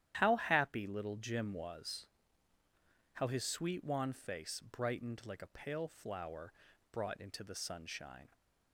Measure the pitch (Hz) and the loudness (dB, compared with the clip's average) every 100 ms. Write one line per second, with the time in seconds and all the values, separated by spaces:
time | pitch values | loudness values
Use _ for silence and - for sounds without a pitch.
0 | _ - 208 233 - 160 139 117 98 101 | _ 6 8 8 8 6 6 0 0 0
1 | 104 107 113 117 107 92 85 82 - - | -2 -2 0 0 2 -2 -4 -6 -6 -8
2 | - _ _ _ _ _ _ _ _ _ | -10 _ _ _ _ _ _ _ _ _
3 | _ - 127 127 - - 170 180 147 139 | _ -2 2 2 0 0 0 0 0 0
4 | 131 131 - 87 80 - 113 - 120 120 | 0 -2 -4 -4 -4 -8 -8 0 0 0
5 | 120 113 110 95 - - 143 151 165 - | -4 -6 -8 -8 -10 -8 -4 -2 -4 -6
6 | 117 95 82 80 85 - - - _ 117 | -4 -2 -2 -4 -8 -14 -20 -20 _ -2
7 | 101 - 98 - 98 92 - 87 82 - | -2 -2 -8 -10 -8 -6 -4 -6 -6 -8
8 | 71 64 71 - _ _ _ | -8 -12 -16 -20 _ _ _